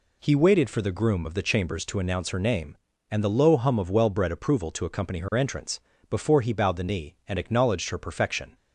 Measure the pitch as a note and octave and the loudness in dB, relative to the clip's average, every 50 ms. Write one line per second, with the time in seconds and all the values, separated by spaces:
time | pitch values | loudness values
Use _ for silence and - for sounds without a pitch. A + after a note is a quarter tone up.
0 | _ _ _ _ - D3 D3 C#3+ D3+ F#3 G#3 F3+ C#3 A2 - A#2 G2 G2+ F2+ F2 | _ _ _ _ 0 2 4 6 6 6 6 4 2 0 -2 -2 -2 -2 -2 0
1 | A2 A#2 G#2 F2 D#2+ E2 E2 F#2+ - - - A2 F#2 E2 E2 E2 - - - G2+ | 0 0 0 0 -2 -4 -4 -4 -2 0 0 0 0 -2 -4 -6 -6 -4 -4 -2
2 | F2+ F#2 F2+ F#2 F2 - - F#2 F#2 A#2 B2 F2 D#2 D2 - _ _ _ _ _ | -2 0 -2 -2 -4 -4 -4 -2 0 0 0 -2 -4 -8 -16 _ _ _ _ _
3 | _ _ G#2+ G#2 G#2 G2+ G#2 B2 C#3+ E3 D#3+ B2+ A2 C#3 B2+ G#2+ F#2 F2 F#2 A2 | _ _ -4 -2 0 0 2 4 6 6 6 6 4 0 0 0 -2 2 2 2
4 | A2+ A2 F#2 G#2 F#2 E2+ E2 - - - D3 A#2 E2+ D#2 - - F2+ E2 - - | 2 2 2 0 0 -2 -2 -4 0 0 0 0 -2 -6 -6 -6 -6 -4 -4 -6
5 | F#2+ - F#2+ E2 D2+ G2 G#2 A#2+ C#3 B2+ - D2+ - - - - _ _ _ _ | -4 -4 -6 -6 -4 -2 0 0 0 -2 -4 -10 -8 -10 -10 -10 _ _ _ _
6 | _ _ - G#2+ - - D3+ C#3+ G#2+ A#2+ A2 F#2+ G#2+ F#2+ F2+ F2+ F2+ F2+ G#2 F2+ | _ _ -6 -4 2 4 2 4 4 0 -2 0 0 0 0 -2 -4 -4 -4 -4
7 | D2 D2 _ _ _ - G2 E2+ E2 - G#2+ A#2+ C3 B2 G2 E2 - - F#2 F2 | -6 -10 _ _ _ -4 -4 -4 -2 0 2 2 2 2 0 -2 -4 -8 -8 -8
8 | - F2+ - - G#2+ - - - C2+ - - _ _ _ | -8 -10 -2 -2 -2 -2 -2 -8 -10 -12 -18 _ _ _